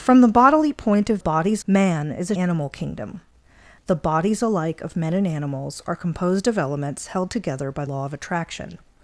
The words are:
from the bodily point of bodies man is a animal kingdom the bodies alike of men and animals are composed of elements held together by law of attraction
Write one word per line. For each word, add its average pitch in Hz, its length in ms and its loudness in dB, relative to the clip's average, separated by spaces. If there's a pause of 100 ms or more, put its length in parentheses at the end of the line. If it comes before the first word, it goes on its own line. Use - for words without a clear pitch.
from 254 200 8
the 247 60 8
bodily 277 460 6
point 208 380 0
of 202 100 0
bodies 180 480 0
man 180 460 2
is 175 180 -6
a 208 60 0
animal 175 360 -2
kingdom - 520 -10 (680)
the 185 80 4
bodies 165 440 0
alike 170 420 -2
of - 140 -10
men 160 180 -2
and 196 120 0
animals 143 640 -6
are 180 80 -4
composed 180 500 -2
of 220 140 0
elements 143 480 -6
held 185 240 -4
together 139 400 -4
by 143 140 -6
law 139 220 -6
of 143 80 -8
attraction - 640 -8 (260)